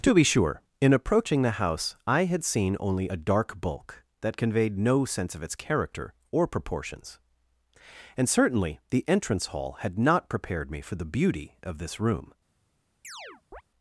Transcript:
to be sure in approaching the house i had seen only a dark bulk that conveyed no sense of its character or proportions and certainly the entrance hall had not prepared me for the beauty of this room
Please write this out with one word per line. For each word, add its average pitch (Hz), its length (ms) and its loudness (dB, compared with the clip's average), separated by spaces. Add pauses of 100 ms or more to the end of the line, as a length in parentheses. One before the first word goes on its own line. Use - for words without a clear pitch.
to 254 120 6
be 165 80 10
sure 92 400 2 (160)
in 135 140 8
approaching 143 500 2
the 113 180 0
house 82 340 -2 (120)
i 139 160 2
had 175 220 -2
seen 98 340 0
only 92 300 -2
a 92 100 -4
dark 98 420 0
bulk - 460 -8 (160)
that - 160 -4
conveyed 110 400 0
no 127 300 2
sense - 280 -4
of 78 60 -10
its - 140 -8
character 87 580 -4 (180)
or 165 160 2
proportions - 720 -8 (960)
and 131 140 0
certainly 110 500 2 (120)
the 127 180 0
entrance 147 380 0
hall 67 320 -8
had 92 180 -6
not 143 320 2
prepared 80 420 -6
me 73 120 -8
for - 140 -10
the 82 100 -8
beauty 87 560 -2
of 80 160 -10
this 82 200 -10
room 101 360 -2 (1500)